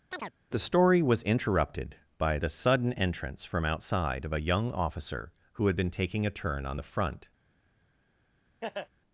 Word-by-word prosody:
The - - 0
story 180 0 +6
was 120 -8 +4
interrupted 105 - 0 0.2
by 80 -1 +1
the 80 +2 -2
sudden 125 +7 +3
entrance 90 -6 -3
from 85 -3 -2
outside 80 +1 -1
of 80 - -7
a 75 - 0
young 105 +10 +1
officer 85 -3 -3 0.2
who 100 - +1
had 95 - +2
been 90 -1 0
taking 95 +4 -2
a 105 - +1
turn 70 -5 -5
on 70 +1 -5
the 70 0 -8
front. 65 - -4
90 Hz, 150 wpm, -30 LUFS, 80-115 Hz, 0.2 s, story